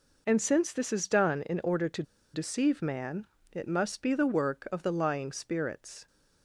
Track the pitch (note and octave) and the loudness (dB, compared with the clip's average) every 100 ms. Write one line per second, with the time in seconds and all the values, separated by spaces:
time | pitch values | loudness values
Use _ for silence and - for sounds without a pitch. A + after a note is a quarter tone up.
0 | _ _ - A3+ - C#4+ E4+ - B3 G#3 | _ _ 2 2 4 2 2 -4 -2 -4
1 | - G#3 F#3 C#3+ - F3 E3+ F3 E3+ - | 2 4 4 0 -2 -2 0 0 0 -4
2 | D#3 _ _ D3+ D#3 - C#4 C#4 D#3 C3 | -10 _ _ -10 -6 2 2 2 -2 -2
3 | B2+ E3+ A3 _ _ F3+ - F3 G#3 - | -4 -6 -10 _ _ -10 -2 0 0 -2
4 | B3+ C4+ C#4+ F3+ C#3 C3+ - F3+ F#3 E3+ | -2 2 2 4 0 -2 -6 -4 -2 0
5 | D#3+ C#3+ C3+ - - E3 C#3 - - - | 0 0 -4 -10 -4 -2 -2 -6 -14 -18
6 | - _ _ _ | -20 _ _ _